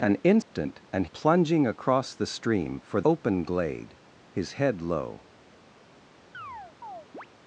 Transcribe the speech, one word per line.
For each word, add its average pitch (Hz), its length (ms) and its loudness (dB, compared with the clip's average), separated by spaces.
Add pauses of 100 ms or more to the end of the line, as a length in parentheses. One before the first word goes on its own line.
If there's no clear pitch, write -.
An 101 200 4
instant 170 580 2 (100)
and 95 140 0
plunging 156 640 2
across 127 480 0
the 107 100 -4
stream 85 560 -2
for - 240 -2
open 117 380 2
glade, 76 560 -4 (320)
his - 220 -6
head 131 280 -2
low. 73 460 -4 (2250)